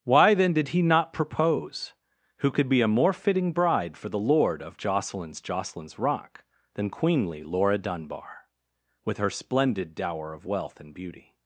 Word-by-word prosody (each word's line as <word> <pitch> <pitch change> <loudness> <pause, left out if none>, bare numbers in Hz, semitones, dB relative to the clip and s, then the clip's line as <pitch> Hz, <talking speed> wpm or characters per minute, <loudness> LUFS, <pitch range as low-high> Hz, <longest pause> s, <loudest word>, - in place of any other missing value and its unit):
Why, 140 +11 +8
then, 185 -3 +4
did 155 -3 +1
he 175 +4 +2
not 165 -1 +4
propose? 155 - -1 0.4
Who 140 - +1
could 140 0 +1
be 130 -2 +4
a 115 - +4
more 120 - +4
fitting 185 -2 0
bride 160 - +1
for 105 - -9
the 105 - -3
lord 145 +9 +2
of - - -14
Jocelyn's 85 -5 -4
Jocelyn's 80 -3 -7
Rock - - -3 0.3
than 105 0 -3
queenly 100 - 0
Laura 95 +6 +1
Dunbar, 85 -5 -9 0.6
with - - -3
her - - 0
splendid 120 -11 -1
dower 80 -1 -5
of 80 - -16
wealth - - -5
and 75 0 -17
beauty? 90 +2 -14
120 Hz, 170 wpm, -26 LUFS, -, 0.6 s, Why